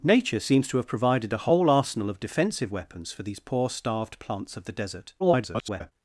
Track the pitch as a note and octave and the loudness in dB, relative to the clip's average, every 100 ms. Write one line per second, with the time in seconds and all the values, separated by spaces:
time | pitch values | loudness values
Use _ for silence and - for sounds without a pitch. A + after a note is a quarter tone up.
0 | D#3+ A#3+ A#3+ A2 - C3+ C3+ C3 - A#2+ | 6 4 4 -4 4 2 4 -2 -2 0
1 | B2 B2+ A2 A2 - E3+ E3+ C#3 - - | 2 2 0 -2 2 4 6 4 2 -4
2 | G2+ G2 G#2 - F#3+ - G#2+ G2 - F2+ | -4 -6 -4 -2 -2 -2 -6 -6 -10 -12
3 | E2 - G#2 G2+ - B2+ B2+ - B2 A2 | -12 -10 -10 -10 -6 -2 -2 -4 -4 -4
4 | A2 - - G2+ G2 - - - G2+ F2+ | -6 -10 -8 -8 -8 -12 -10 -8 -8 -10
5 | - _ F#3 B2+ A2 - - F#2+ - _ | -16 _ 4 4 2 -8 -6 -8 -10 _